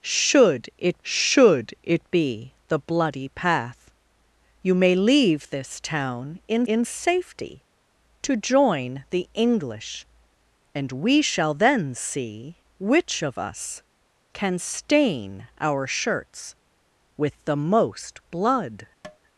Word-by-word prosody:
Should - - +4
it - - -2
should 185 - +5
it 170 -1 -2
be 130 - -2
the 160 - 0
bloody 150 -3 -3
path, 155 -8 -3 0.7
you 185 0 +2
may 185 0 +5
leave 195 - +4
this 135 -3 -8
town 140 +2 -6
in 235 +3 +1
in 225 +2 +1
safety 355 +8 -4 0.6
to 275 -3 -1
join 195 - +1
the 180 -1 -4
English, 210 - -2 0.7
and 135 -2 -6
we 250 - +3
shall 155 - 0
then 215 - +2
see 125 +4 -8 0.2
which 275 - +1
of - - -5
us - - -8 0.5
can 190 -3 -2
stain 125 - -1
our 140 -3 -2
shirts - - -4 0.6
with 145 -2 -4
the 150 -2 0
most 190 +10 -1
blood. 195 - -2
165 Hz, 110 wpm, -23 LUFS, 135-225 Hz, 0.7 s, should